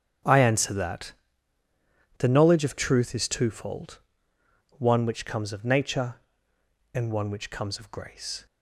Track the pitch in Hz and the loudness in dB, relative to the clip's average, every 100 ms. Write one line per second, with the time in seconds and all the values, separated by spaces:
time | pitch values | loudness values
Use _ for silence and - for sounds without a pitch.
0 | _ _ 120 139 120 107 - 98 87 - | _ _ 4 6 6 4 -2 -2 -4 -6
1 | - _ _ _ _ _ _ _ _ _ | -14 _ _ _ _ _ _ _ _ _
2 | _ _ 127 135 160 170 147 - - 127 | _ _ 4 6 6 6 2 -4 2 2
3 | 120 113 - - 120 - 101 113 170 - | 2 -4 -6 -2 -2 -4 -10 -10 -12 -20
4 | _ _ _ _ _ _ _ _ 120 120 | _ _ _ _ _ _ _ _ 2 2
5 | 117 113 - 113 104 104 117 139 135 143 | 0 -4 -6 -6 -6 -6 0 0 0 -4
6 | 123 - _ _ _ _ _ _ _ 127 | -4 -8 _ _ _ _ _ _ _ -6
7 | 117 107 104 101 - - 104 98 107 - | -4 -2 -4 -6 -10 -8 -8 -8 -12 -14
8 | 85 - - - _ _ | -16 -14 -12 -12 _ _